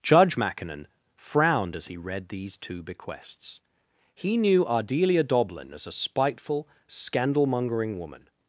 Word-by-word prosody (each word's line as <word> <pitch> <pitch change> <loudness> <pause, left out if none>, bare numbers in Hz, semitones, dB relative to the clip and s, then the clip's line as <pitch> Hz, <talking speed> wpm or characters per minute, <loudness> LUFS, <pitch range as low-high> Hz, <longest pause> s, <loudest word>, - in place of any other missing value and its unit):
Judge 170 -2 +7
Mackinnon 85 -10 -4 0.3
frowned 150 - +2
as - - -3
he 90 - -11
read 95 +1 -8
these 95 -1 -8
two 90 -2 -10
bequests. - - -12 0.5
He 205 +6 -1
knew 190 -5 +5
Ardelia 150 - +2
Doblin 120 - -1
as - - -9
a - - -11
spiteful, 145 +2 -2 0.2
scandal 140 +3 +1
mongering 115 -6 -2
woman. 75 -7 -14
120 Hz, 135 wpm, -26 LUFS, 95-150 Hz, 0.5 s, Judge